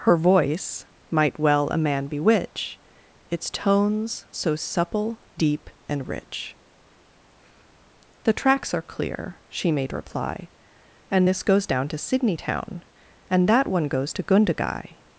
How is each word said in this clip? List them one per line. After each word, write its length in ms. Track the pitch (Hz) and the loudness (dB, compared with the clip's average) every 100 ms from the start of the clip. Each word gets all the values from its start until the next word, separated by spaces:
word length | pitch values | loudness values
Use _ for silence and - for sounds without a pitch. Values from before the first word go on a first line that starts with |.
Her 120 | - 170 | 4 4
voice 680 | 170 190 143 156 - - - _ _ | 6 4 2 -4 -6 -12 -16 _ _
might 260 | 160 151 - | 2 2 2
well 320 | 151 147 147 | 2 2 2
a 80 | 160 | 0
man 300 | 156 139 139 | 0 -2 -4
bewitch 720 | 147 175 220 - - - - _ _ _ _ _ | 0 2 2 0 -8 -10 -12 _ _ _ _ _
Its 220 | 170 - | -6 -6
tones 760 | - 202 202 208 214 220 - - | -4 2 2 2 0 -4 -8 -12
so 240 | - 170 | -6 -4
supple, 640 | 156 - - 170 208 214 226 _ - | -2 -4 -2 -2 -2 -4 -8 _ -2
deep, 320 | 156 147 - - - | 0 0 -8 -20 -6
and 200 | 143 131 | -6 -4
rich. 500 | - - - - - _ _ _ _ _ _ _ _ _ _ _ _ _ _ _ _ | -8 -8 -12 -12 -18 _ _ _ _ _ _ _ _ _ _ _ _ _ _ _ _
'The 100 | - | -2
tracks 400 | 214 202 - - | 0 0 0 -2
are 80 | 170 | -6
clear,' 600 | - - - - - - _ | -6 -6 -6 -6 -10 -14 _
she 240 | - 175 | -2 0
made 220 | 151 135 | 0 -2
reply, 560 | - - - 127 - 175 _ _ _ _ _ _ | -6 -6 -6 -6 -8 -12 _ _ _ _ _ _
'And 180 | 190 185 | 2 2
this 160 | 185 | 2
goes 240 | - 196 - | 2 2 2
down 220 | 131 143 | -2 -2
to 100 | 156 | -6
Sydney 380 | - 262 226 | -2 0 0
town, 500 | 165 - 78 - 170 - _ - _ _ | -2 -4 -4 -6 -12 -14 _ -20 _ _
And 180 | 185 180 | 4 6
that 200 | 233 269 | 4 2
one 200 | 185 147 | 0 0
goes 240 | 135 143 | -2 -2
to 140 | - | -6
Gundagai.' 720 | - 202 214 - - - - - _ | 4 4 4 2 -2 -4 -10 -20 _